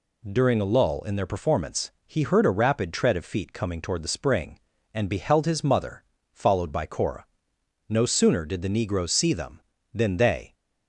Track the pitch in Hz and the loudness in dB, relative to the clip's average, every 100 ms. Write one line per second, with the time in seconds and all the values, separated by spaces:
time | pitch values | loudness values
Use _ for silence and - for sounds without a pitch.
0 | _ _ 104 98 127 113 98 123 92 73 | _ _ -4 2 2 2 2 2 2 0
1 | - 101 92 101 - 135 71 - - _ | -4 -4 -4 -4 0 0 -2 -6 -8 _
2 | _ 156 135 202 202 95 123 143 90 - | _ -4 2 4 4 4 2 2 -4 0
3 | 127 90 - 110 80 - 95 82 90 87 | 0 0 -2 -6 -6 -6 -6 -6 -4 -6
4 | 80 - 139 110 73 - _ _ _ 110 | -4 -4 0 0 -2 -14 _ _ _ -6
5 | 98 98 - 156 151 160 147 113 69 - | -4 -4 2 2 2 -2 2 0 0 -14
6 | _ _ _ _ 113 95 85 80 78 - | _ _ _ _ 2 2 0 -4 -6 -2
7 | 90 - - _ _ _ _ _ _ 110 | -2 -4 -18 _ _ _ _ _ _ 0
8 | 117 - 226 107 78 92 95 107 107 98 | 0 4 4 2 -2 -4 -2 -2 0 -2
9 | 87 - 170 101 67 82 _ _ _ 101 | 0 0 0 -2 -6 -12 _ _ _ -2
10 | 110 90 117 73 57 _ _ _ | 0 2 2 2 -8 _ _ _